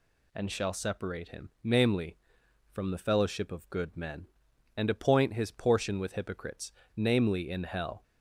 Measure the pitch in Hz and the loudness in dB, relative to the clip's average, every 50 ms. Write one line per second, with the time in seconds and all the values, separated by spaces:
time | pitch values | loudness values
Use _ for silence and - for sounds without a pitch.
0 | _ _ _ _ _ _ _ 104 101 98 - - 101 95 95 - - 107 98 - | _ _ _ _ _ _ _ -6 -6 -6 -4 -2 -4 -2 -2 -4 -4 -6 -6 -4
1 | - 92 87 82 87 - - - - - _ _ - 113 117 123 123 117 104 90 | -6 -6 -6 -6 -10 -12 -14 -14 -14 -16 _ _ 0 4 6 6 6 6 4 0
2 | 82 76 - _ _ _ _ _ _ _ _ _ _ _ _ - 95 95 92 87 | -2 -6 -10 _ _ _ _ _ _ _ _ _ _ _ _ -6 -4 -4 -4 -4
3 | - - 107 104 104 92 - - 98 - 92 82 - _ - 92 87 80 - 87 | 0 2 4 4 4 2 0 -6 -6 -6 -8 -12 -10 _ -4 -4 -4 -4 -6 -8
4 | 85 80 73 78 90 - _ _ _ _ _ _ _ _ _ - 110 107 107 - | -8 -8 -8 -10 -14 -18 _ _ _ _ _ _ _ _ _ -2 0 0 -2 0
5 | - - 135 135 135 - 107 117 110 - - - - 123 117 110 - - 101 95 | 4 4 6 6 4 2 0 -4 -4 -4 -6 -2 4 4 4 4 4 -2 -2 -2
6 | 95 92 - 107 95 - 95 - - 80 - _ - - _ _ _ _ _ 110 | -4 -4 -6 -6 -6 -6 -10 -10 -10 -14 -12 _ -16 -16 _ _ _ _ _ -2
7 | 107 113 120 127 120 107 98 90 87 71 90 92 87 - - 92 85 78 - - | 2 4 4 4 4 4 2 0 -2 -4 -4 -6 -6 -4 -4 -4 -4 -6 -8 -12
8 | _ _ _ _ | _ _ _ _